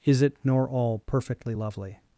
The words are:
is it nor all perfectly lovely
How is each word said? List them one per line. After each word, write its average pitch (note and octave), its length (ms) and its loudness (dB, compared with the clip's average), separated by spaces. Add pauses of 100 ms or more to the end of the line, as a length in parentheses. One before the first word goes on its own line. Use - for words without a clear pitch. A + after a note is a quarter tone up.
is C#3 200 4
it C#3 100 2 (100)
nor C3 240 2
all A#2+ 380 -2
perfectly B2 480 -4
lovely G#2 480 -8 (180)